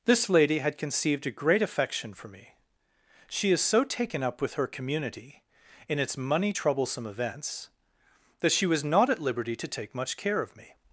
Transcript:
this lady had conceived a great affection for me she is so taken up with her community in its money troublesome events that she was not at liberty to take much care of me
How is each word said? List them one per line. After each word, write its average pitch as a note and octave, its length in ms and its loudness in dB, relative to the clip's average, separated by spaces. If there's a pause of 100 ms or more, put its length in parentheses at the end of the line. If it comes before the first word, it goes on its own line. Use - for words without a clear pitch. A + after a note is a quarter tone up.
this A#3 240 4
lady D#3 300 6
had C#3+ 180 -2
conceived D3 500 -2
a C3 40 -4
great E3 300 2
affection B2+ 520 -4
for - 140 -16
me G2+ 280 -20 (760)
she - 220 0
is E3+ 100 4
so A#3 220 4
taken A#3 400 -4
up B2 180 -2
with C3+ 140 -2
her C3+ 120 0
community C3+ 760 -6 (460)
in D3 120 -2
its C3+ 180 -4
money D#3 360 0
troublesome C3 560 0
events A2+ 600 -6 (720)
that E3 120 4
she G3 140 2
was D#3 180 2
not F#3 240 4
at B3 120 -2
liberty A#2 360 -2
to - 100 -8
take - 280 -10
much B2+ 220 -4
care G3+ 240 -2
of A2 140 -8
me - 200 -20 (180)